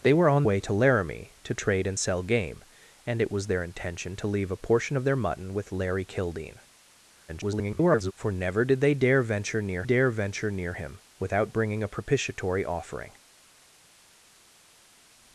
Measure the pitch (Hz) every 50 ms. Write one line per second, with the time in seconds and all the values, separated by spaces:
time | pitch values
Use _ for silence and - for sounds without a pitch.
0 | - 127 143 165 175 151 139 143 147 107 98 98 - - 104 101 123 139 127 110
1 | 92 76 55 57 - - - - _ - 104 - - 110 98 95 95 98 95 -
2 | - - 92 90 92 92 117 117 95 71 - - - - - - - - - -
3 | _ - 120 113 110 - 104 101 98 104 95 90 87 85 90 - - 90 87 87
4 | - 90 95 - - 104 101 101 98 90 95 - - - 117 120 - - 147 135
5 | 127 139 139 135 107 87 - - 92 95 98 104 101 - 98 92 92 92 92 95
6 | 92 - - - 92 85 85 82 76 - - - - _ _ _ _ _ _ _
7 | _ _ - - - - 87 85 101 101 101 107 104 101 107 - 165 175 156 113
8 | 95 95 - - - 110 98 90 92 92 90 107 123 131 135 131 139 143 147 135
9 | 131 127 135 139 123 110 110 101 101 - - 110 104 98 92 90 92 127 123 123
10 | 135 131 113 107 101 101 98 - - 107 101 95 90 87 87 - 85 69 71 -
11 | - - _ - 95 92 95 101 107 - - 110 110 107 107 107 107 98 - -
12 | 101 - 139 131 - - 101 - - 92 92 98 - - 87 85 - - - 60
13 | - - - - - - - - _ _ _ _ - _ _ _ _ _ _ _
14 | _ _ _ _ _ _ _ _ _ _ _ _ _ _ _ _ _ _ _ _
15 | _ _ _ _ _ -